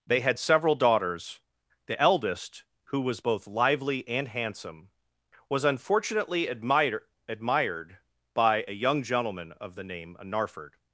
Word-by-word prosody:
They 125 Hz, +1 st, +3 dB
had 125 Hz, -2 st, +1 dB
several 155 Hz, +1 st, +4 dB
daughters; 105 Hz, -8 st, +1 dB, 0.5 s
the -, -, -4 dB
eldest, -, -, +2 dB, 0.2 s
who 140 Hz, -1 st, -3 dB
was 125 Hz, -2 st, -3 dB
both 110 Hz, -5 st, -2 dB
lively 135 Hz, +5 st, +1 dB
and 130 Hz, +4 st, -2 dB
handsome, 105 Hz, -7 st, -7 dB, 0.6 s
was 140 Hz, 0 st, -1 dB
unfortunately 180 Hz, -, +1 dB
admired 125 Hz, 0 st, +1 dB, 0.2 s
admired 105 Hz, -6 st, -2 dB, 0.4 s
by 110 Hz, +3 st, +3 dB
a -, -, -8 dB
young 130 Hz, +8 st, +1 dB
gentleman 115 Hz, -9 st, -3 dB
of 100 Hz, -4 st, -14 dB
the -, -, -10 dB
name 85 Hz, -2 st, -12 dB
of 100 Hz, -, -15 dB
Narford. 105 Hz, +2 st, -5 dB
120 Hz, 135 wpm, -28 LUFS, 100-135 Hz, 0.6 s, several